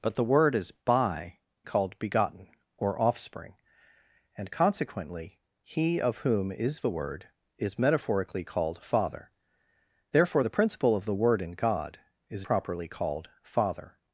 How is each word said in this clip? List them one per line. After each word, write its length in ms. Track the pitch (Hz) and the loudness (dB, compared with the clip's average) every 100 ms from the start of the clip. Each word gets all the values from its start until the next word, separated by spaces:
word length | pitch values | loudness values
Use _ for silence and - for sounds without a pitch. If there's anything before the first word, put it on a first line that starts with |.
But 140 | 113 | -2
the 80 | 117 | 0
word 320 | 117 139 156 | 4 4 4
is 160 | 120 90 | 2 -4
by 680 | - - 123 113 80 87 - _ _ | -4 2 4 2 -2 -8 -16 _ _
called 360 | - 104 95 - | -2 0 0 -4
begotten, 540 | 107 113 101 90 95 _ _ _ | 0 2 2 -2 -20 _ _ _
or 240 | 101 98 | -2 2
offspring; 560 | 117 - - - - _ _ _ _ _ _ _ _ - | 0 0 -8 -12 -14 _ _ _ _ _ _ _ _ -12
and 140 | 98 | -10
consequently, 920 | - 185 196 147 - 76 87 82 _ _ _ | 2 2 2 -6 -6 -8 -10 -12 _ _ _
he 380 | _ - 160 170 | _ -2 0 0
of 180 | 123 - | -2 0
whom 340 | 139 107 95 | 0 0 0
is 280 | 95 117 156 | -2 -2 -2
the 100 | 127 | -4
word, 380 | 82 71 71 - _ _ _ | -2 -6 -8 -14 _ _ _
is 200 | 101 - | -4 0
metaphorically 680 | 127 156 - 98 92 92 | 0 0 0 -2 -2 -6
called 380 | 85 92 80 82 | -4 -2 -2 -4
father. 480 | - 117 85 - - _ _ _ _ _ _ _ _ | 0 0 0 -6 -18 _ _ _ _ _ _ _ _
Therefore 320 | 143 175 151 | 2 4 2
the 80 | 113 | 2
principle 440 | - 220 - 127 | 2 0 2 2
of 120 | 107 104 | 2 0
the 80 | |
Word 260 | 98 117 110 | 0 2 2
in 120 | 85 | -2
God 460 | 90 117 90 76 - _ _ _ | -2 0 0 -4 -12 _ _ _
is 180 | 104 | -10
properly 440 | 95 104 - 87 85 | -2 -2 0 -6 -8
called 420 | - 85 73 - _ | -4 -4 -4 -10 _
Father. 580 | - - 101 85 - _ _ | -4 0 0 -2 -14 _ _